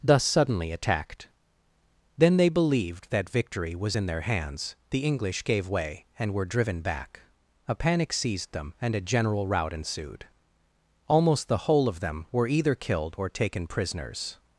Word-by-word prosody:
Thus 145 -5 +7
suddenly 120 - +3
attacked 85 - -3 0.9
then 170 +3 +7
they 175 -1 +7
believed 130 - +1
that 100 -4 -1
victory 95 -8 -2
was 105 +6 -2
in 100 -3 0
their 80 -2 -3
hands, 80 -10 -3
the 135 +1 -1
English 125 -12 -1
gave 100 -6 0
way 80 -7 -4
and 105 -4 -2
were 100 -2 -1
driven 110 -5 -1
back. - - -6 0.5
A - - -1
panic 165 0 +1
seized 100 -9 -1
them 75 -2 -8
and 120 -2 0
a - - 0
general 105 0 +1
rout 85 -5 0
ensued. 80 -2 -7 0.8
Almost 155 -2 +5
the - - 0
whole 145 -5 +5
of 90 -7 -3
them 80 0 -6
were 120 -1 +2
either 150 -2 +3
killed 80 -5 -3
or 95 -1 -3
taken 95 -6 -3
prisoners. - - -5
105 Hz, 165 wpm, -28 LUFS, 85-135 Hz, 0.9 s, Thus